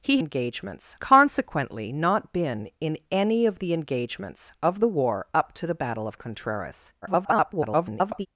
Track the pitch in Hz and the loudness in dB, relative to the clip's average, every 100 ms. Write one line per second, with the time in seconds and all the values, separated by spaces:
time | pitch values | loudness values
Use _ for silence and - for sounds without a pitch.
0 | - 269 156 135 120 - 98 87 - - | 2 2 2 -2 -4 -6 -10 -12 -12 -12
1 | - 269 285 - - 151 131 110 107 143 | 6 8 8 2 -2 -4 -4 -6 -6 0
2 | 170 202 - 180 160 110 107 _ 156 160 | 2 2 0 -2 -2 -4 -8 _ -4 -4
3 | _ 190 208 226 226 185 180 165 147 127 | _ 0 2 2 2 0 -2 -2 -2 -4
4 | 120 - 98 - - _ 160 196 226 170 | -4 -8 -12 -10 -12 _ 0 2 2 2
5 | 127 101 - 156 - - 165 165 127 110 | 2 0 0 0 0 -6 -6 -2 -2 -2
6 | 107 - 120 107 117 107 80 - - _ | -6 -8 -12 -8 -4 -4 -6 -10 -12 _
7 | - 180 190 226 - 185 113 143 180 214 | -2 -2 2 2 2 0 0 0 0 -6
8 | 196 - 190 | -6 -6 -10